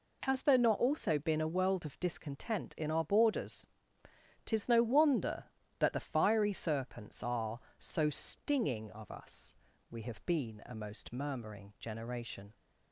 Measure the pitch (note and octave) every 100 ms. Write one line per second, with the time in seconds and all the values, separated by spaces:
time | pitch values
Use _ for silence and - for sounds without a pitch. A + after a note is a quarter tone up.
0 | _ _ - C4+ - B3+ A#3+ G#3+ B3 D4
1 | - D3+ D#3+ D#3 D#3+ F3 F#3 F#3+ D3+ -
2 | G3+ - - C#3 - G#3 B2+ - D3+ D#3+
3 | D#3+ G#3 A3+ C#3+ G#2 - - _ _ _
4 | - _ _ _ - A3 - A#3 A3+ C#4
5 | D#4 B3 A#2+ - - _ _ _ D3 C3+
6 | - D#3 F#3 A3 G#3 F#3+ - D3 B2+ -
7 | G#2+ - A#2+ A#2+ A2 A#2 - _ - -
8 | D3+ - - - - C#4+ F3 A2 G#2+ G#2+
9 | - G2 - - - - _ _ _ A#2
10 | A2+ A2 - E3 A#2 G#2+ - A2+ G#2 G#2
11 | - B2+ D3 C3 G#2+ G#2 G2 - A#2 A2
12 | A#2 B2 A#2+ - G2+ - _ _ _